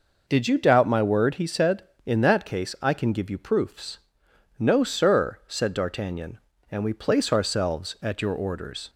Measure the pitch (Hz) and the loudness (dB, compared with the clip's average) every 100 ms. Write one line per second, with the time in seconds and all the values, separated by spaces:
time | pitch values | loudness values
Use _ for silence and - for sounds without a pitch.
0 | _ _ _ 135 120 277 156 127 113 113 | _ _ _ 0 2 2 6 6 6 2
1 | 104 104 120 147 165 - 165 196 _ _ | 2 4 2 0 -6 0 0 0 _ _
2 | - 113 127 214 - 95 92 - 135 147 | -2 2 4 2 0 -6 -6 -2 -2 0
3 | 117 107 98 95 - 214 107 - - - | -2 -2 -4 -8 0 0 0 -8 -16 -18
4 | _ _ _ _ _ _ 117 240 254 - | _ _ _ _ _ _ 2 2 0 2
5 | 170 151 69 - _ - 110 92 90 - | 4 4 0 -8 _ -4 -2 -2 -4 -4
6 | 98 87 82 113 _ _ _ 104 107 110 | -6 -6 -10 -14 _ _ _ -4 -4 -4
7 | - 269 - 110 98 107 90 80 90 - | 0 0 2 0 0 -2 -2 -4 -8 -8
8 | 110 104 107 90 95 85 69 67 - | -8 -4 -4 -2 -4 -6 -10 -14 -16